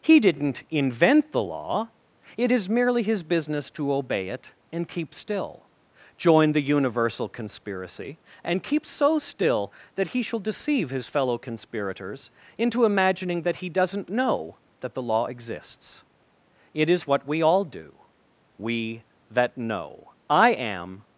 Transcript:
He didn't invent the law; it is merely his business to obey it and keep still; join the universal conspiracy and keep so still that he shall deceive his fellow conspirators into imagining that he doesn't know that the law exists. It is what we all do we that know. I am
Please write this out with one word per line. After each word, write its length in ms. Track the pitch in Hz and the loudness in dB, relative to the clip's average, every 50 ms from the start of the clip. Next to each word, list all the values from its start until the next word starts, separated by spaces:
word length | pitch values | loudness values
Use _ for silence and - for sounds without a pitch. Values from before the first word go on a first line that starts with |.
He 180 | - - 320 311 | 8 8 6 8
didn't 440 | 220 190 151 143 147 143 127 - - _ | 8 6 2 4 -2 -2 -2 -4 -8 _
invent 600 | 160 151 139 131 120 117 165 202 285 302 294 - | -2 0 0 0 2 4 4 6 6 4 4 2
the 120 | - 127 | -2 -2
law; 500 | 104 87 78 78 76 85 113 196 226 226 _ _ _ _ _ _ _ - - - | 0 0 -4 -6 -2 0 0 0 0 -4 _ _ _ _ _ _ _ -14 -4 -2
it 120 | 240 226 | 2 2
is 200 | 254 240 185 185 | 2 2 2 0
merely 320 | 220 240 247 247 247 240 | 0 2 2 2 2 0
his 200 | 208 202 226 196 | 0 0 -2 -2
business 480 | 160 156 170 170 151 151 151 147 139 - | -2 0 -2 -2 0 -2 -4 -4 -6 -8
to 200 | _ - 143 139 | _ -4 -2 0
obey 380 | 139 139 131 123 120 101 95 92 | 0 -2 -2 -2 -2 -2 -2 -4
it 240 | 110 - - - _ _ _ _ | -8 -10 -12 -20 _ _ _ _
and 160 | - 170 170 165 | -6 -6 -6 -6
keep 260 | - 175 160 - - | -6 -8 -8 -8 -10
still; 580 | - - - 208 196 127 78 - - _ _ _ _ _ _ _ _ - - _ | -14 -8 -6 -4 -4 -4 -6 -10 -16 _ _ _ _ _ _ _ _ -20 -20 _
join 380 | _ - 175 160 160 156 151 147 | _ 6 6 8 8 6 6 4
the 80 | 151 | 2
universal 680 | 143 135 147 143 139 127 104 120 117 117 - - 120 101 | 2 2 2 2 2 2 2 2 0 0 0 -4 -8 -8
conspiracy 880 | - - 110 104 - - _ 107 98 92 92 90 - - 95 113 160 _ _ - - - | -6 -10 -10 -10 -12 -12 _ -8 -8 -8 -8 -10 -12 -12 -12 -12 -14 _ _ -20 -20 -10
and 220 | - - 175 185 - | -4 -4 -4 -4 -2
keep 220 | - 285 302 - | -2 -2 -2 -2
so 320 | - - - 294 294 320 302 | -6 -2 0 2 2 2 0
still 560 | - - - - 190 151 123 107 101 98 - - - _ _ | -2 -6 -6 0 0 2 2 0 -2 -4 -8 -20 -20 _ _
that 200 | - 190 170 - | -4 -4 -2 -2
he 60 | 254 | -4
shall 180 | 220 - - 226 | -4 -2 -6 -4
deceive 500 | 180 220 202 - - - 302 254 170 123 | -4 -6 -6 -4 -2 -2 0 0 0 -2
his 200 | 135 131 120 - | -4 -6 -6 -2
fellow 260 | - 147 135 127 120 | -2 0 0 0 -2
conspirators 960 | 117 - 127 113 110 - _ - 110 101 98 92 - 95 95 110 135 - - _ _ - - _ | -2 -4 -10 -10 -10 -12 _ -6 -6 -4 -4 -6 -8 -10 -12 -12 -12 -16 -20 _ _ -20 -20 _
into 300 | - 233 240 233 240 240 | -2 -2 0 2 2 2
imagining 560 | 214 202 196 190 190 185 - 190 180 175 175 | 2 4 2 2 2 0 0 -4 -4 -4 -2
that 140 | 160 175 165 | -2 -4 -4
he 120 | - 185 180 | -4 -8 -4
doesn't 400 | 156 185 180 170 196 202 - - | 0 0 0 0 -2 -8 -8 -4
know 520 | 190 240 262 254 139 87 78 82 - _ _ _ _ _ | -4 -2 0 0 -2 -2 -4 -10 -14 _ _ _ _ _
that 140 | - 123 _ | -12 -8 _
the 80 | 139 | -6
law 240 | 127 117 110 113 117 | -2 0 0 0 0
exists. 800 | - 127 123 117 117 104 - - - - _ - - - - _ _ _ _ _ _ _ _ _ _ _ _ _ _ | -2 -6 -10 -10 -10 -10 -10 -10 -16 -18 _ -14 -16 -16 -16 _ _ _ _ _ _ _ _ _ _ _ _ _ _
It 160 | _ 151 156 156 | _ 0 2 2
is 200 | 175 175 - 147 | 2 0 2 0
what 180 | 139 139 - | 0 0 0
we 160 | 135 151 160 | -2 -2 2
all 220 | 165 156 175 196 202 | 4 4 4 2 0
do 340 | 147 107 85 80 71 _ _ _ _ _ _ _ _ _ _ _ _ _ | -2 -10 -14 -14 -14 _ _ _ _ _ _ _ _ _ _ _ _ _
we 460 | - 98 113 117 117 113 113 113 113 - _ _ _ _ _ | -8 -4 -2 -2 -2 -2 -6 -8 -12 -16 _ _ _ _ _
that 260 | 110 123 123 120 _ | 2 2 2 2 _
know. 580 | 127 117 113 107 90 78 69 - - - - _ _ _ - | -6 -4 -4 -4 -4 -6 -10 -14 -20 -20 -20 _ _ _ 2
I 200 | 147 170 214 247 | 4 6 6 6
am 520 | 220 - 127 110 101 90 87 95 92 98 107 _ _ | 4 0 -4 -6 -6 -6 -8 -10 -12 -16 -18 _ _